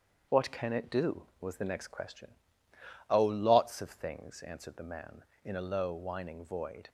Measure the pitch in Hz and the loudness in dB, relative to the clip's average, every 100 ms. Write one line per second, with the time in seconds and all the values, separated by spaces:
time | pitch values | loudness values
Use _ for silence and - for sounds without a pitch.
0 | _ _ _ 135 131 - 117 117 - 123 | _ _ _ 4 4 -4 -2 -2 0 0
1 | 160 - - _ 92 - 98 92 - - | 2 -2 -12 _ -8 -4 -4 -4 -8 -10
2 | 92 - - _ _ _ _ - - - | -10 -12 -20 _ _ _ _ -20 -20 -20
3 | - 104 107 104 107 117 - - 95 - | 2 4 6 4 8 8 8 -8 -10 -8
4 | 85 73 - - - 82 - - 85 82 | -8 -8 -14 -14 -12 -10 -12 -12 -10 -10
5 | - - _ _ - 92 92 98 92 85 | -12 -18 _ _ -6 -4 0 0 0 -2
6 | 90 92 87 82 85 92 80 - - | -6 -6 -6 -10 -8 -6 -6 -8 -18